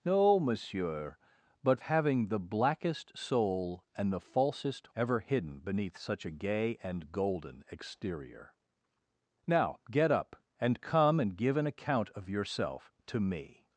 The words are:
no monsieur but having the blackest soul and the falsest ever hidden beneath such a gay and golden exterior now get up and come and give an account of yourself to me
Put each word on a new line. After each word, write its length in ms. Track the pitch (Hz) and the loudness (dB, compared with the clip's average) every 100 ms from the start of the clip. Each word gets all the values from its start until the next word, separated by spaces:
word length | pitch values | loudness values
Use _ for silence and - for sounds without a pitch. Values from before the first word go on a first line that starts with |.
no 360 | 175 196 202 202 | 2 4 6 6
monsieur 760 | 139 110 - 95 87 78 73 - _ _ _ _ | 4 0 -4 -2 -2 -2 -6 -12 _ _ _ _
but 160 | 131 127 | 2 2
having 500 | - 160 151 131 104 | 2 2 4 2 0
the 120 | 107 | -2
blackest 760 | 90 110 127 156 175 156 - - | -2 2 2 2 -4 -4 -10 -14
soul 680 | - 127 104 92 90 90 _ - | 0 2 2 0 -4 -8 _ -2
and 160 | 101 | -2
the 80 | 92 | -2
falsest 680 | - 131 139 - 143 - - | -2 0 0 0 -6 -6 -10
ever 260 | 120 120 120 | -4 0 -2
hidden 400 | - 135 78 69 | 0 -2 -2 -10
beneath 360 | 78 98 98 - | -4 -4 -4 -8
such 300 | - 104 87 | -6 -6 -6
a 40 | |
gay 480 | 78 98 107 113 113 | -6 -4 -2 -2 -4
and 300 | 95 90 76 | -6 -6 -6
golden 520 | 90 98 92 73 65 - | -2 -2 -2 -8 -16 -16
exterior 840 | - - - 101 80 64 57 - _ _ _ _ _ _ _ _ _ - | -16 -16 -8 -6 -6 -10 -16 -20 _ _ _ _ _ _ _ _ _ 0
now 320 | 170 95 - - | 2 2 -4 -2
get 220 | 127 156 | 2 4
up 240 | 113 - - _ _ | 2 0 -14 _ _
and 200 | 120 120 | 0 0
come 400 | - 165 151 160 | 0 4 6 4
and 160 | 107 90 | 0 0
give 200 | 123 139 | 0 0
an 100 | 147 | -2
account 440 | - - 131 104 | -4 -2 0 -2
of 180 | - 92 | -8 -4
yourself 640 | 101 101 - 80 65 - _ - | -4 -2 -2 -4 -4 -14 _ -6
to 140 | 117 | 0
me 460 | 95 85 67 - _ | 0 -2 -6 -20 _